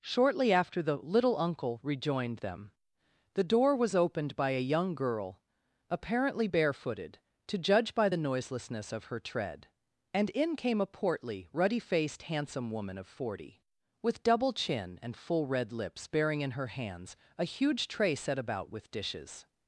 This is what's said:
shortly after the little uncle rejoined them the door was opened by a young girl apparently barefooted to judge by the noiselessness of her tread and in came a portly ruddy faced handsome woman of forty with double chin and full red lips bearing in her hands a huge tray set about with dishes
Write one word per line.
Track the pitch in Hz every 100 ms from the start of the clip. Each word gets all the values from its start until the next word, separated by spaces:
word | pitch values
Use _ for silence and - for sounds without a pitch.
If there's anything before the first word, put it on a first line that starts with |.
shortly | - - 269 247 254
after | 180 175 185
the | 156 143 151
little | 214 247 202
uncle | 170 165 127 117
rejoined | 139 135 147 135 120 110
them | 101 90 107 _ _ _ _ _ _
the | -
door | 170 226 269
was | 269 233 185
opened | 170 - 147 -
by | 135
a | 131 131
young | 151 185
girl | 160 131 110 95 92 _ _ _ _ _
apparently | 175 - 233 269 -
barefooted | 220 165 151 131 139 98 80 - _ _ -
to | 202
judge | 160 208 233
by | - 208
the | 175
noiselessness | 147 127 - 127 - 113 104
of | 113 -
her | 117
tread | - 123 98 73 - _ _ _ _
and | 196 208
in | 254 330 302
came | 247 220
a | 196
portly | - 190 151 120 101 90
ruddy | 147 196 233
faced | - 170 151 -
handsome | - 156 147 135 120
woman | 110 98 95
of | 90
forty | - 123 95 73 _ _ _ _ _
with | 226 226
double | 226 233 262
chin | - - 127 90 90
and | 120 117
full | - 170 139
red | 131 113
lips | 117 95 - -
bearing | 156 151 151
in | 139
her | 123 127
hands | 135 110 87 92 - _ -
a |
huge | 175 - 277 254 -
tray | - 202 139
set | - 135
about | 117 101 87
with | 107 _
dishes | 110 95 85 67 - - _